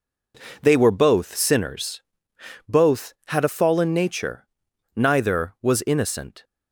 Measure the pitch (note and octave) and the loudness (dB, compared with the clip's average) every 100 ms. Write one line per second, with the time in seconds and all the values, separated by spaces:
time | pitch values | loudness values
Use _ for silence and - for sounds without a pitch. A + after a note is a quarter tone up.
0 | _ _ _ _ - - C#3+ D3 A#2+ F#2+ | _ _ _ _ -20 -2 2 4 4 4
1 | D3+ G#2 F2 - - C3+ D2+ - - - | 4 4 0 -6 0 0 -2 -8 -12 -12
2 | _ _ _ _ - - - D3 E3 C3 | _ _ _ _ -20 -20 -2 2 2 2
3 | - _ - D#3 C#3 - E3 E3 E3 E3 | -6 _ -6 -2 -2 0 0 0 0 -2
4 | F3+ - C#2 A#1+ _ _ _ _ _ - | -4 -6 -8 -10 _ _ _ _ _ -2
5 | C3+ C#3+ G#2 F2 E2+ _ B2 A#2+ - D3+ | 0 0 0 -2 -4 _ -2 -2 -2 -2
6 | G#2+ - C2+ - _ _ _ | -4 -8 -14 -20 _ _ _